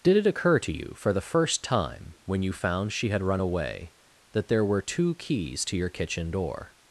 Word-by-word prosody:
'Did 185 Hz, +3 st, +8 dB
it 210 Hz, 0 st, +5 dB
occur 175 Hz, -5 st, +5 dB
to -, -, -4 dB
you -, -, -8 dB
for 105 Hz, -, +1 dB
the 100 Hz, -, 0 dB
first 165 Hz, +5 st, +2 dB
time, -, -, -2 dB
when 95 Hz, 0 st, -1 dB
you 95 Hz, 0 st, 0 dB
found 95 Hz, +3 st, -1 dB
she 115 Hz, +2 st, 0 dB
had 105 Hz, -1 st, 0 dB
run 95 Hz, 0 st, +1 dB
away, 90 Hz, -2 st, -3 dB, 0.4 s
that 110 Hz, -, -1 dB
there 110 Hz, -2 st, +4 dB
were 100 Hz, -1 st, +2 dB
two 170 Hz, -, 0 dB
keys -, -, -2 dB
to 100 Hz, -, -2 dB
your 90 Hz, 0 st, -1 dB
kitchen 85 Hz, -2 st, -4 dB
door? 90 Hz, -1 st, -5 dB
100 Hz, 215 wpm, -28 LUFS, 95-145 Hz, 0.4 s, Did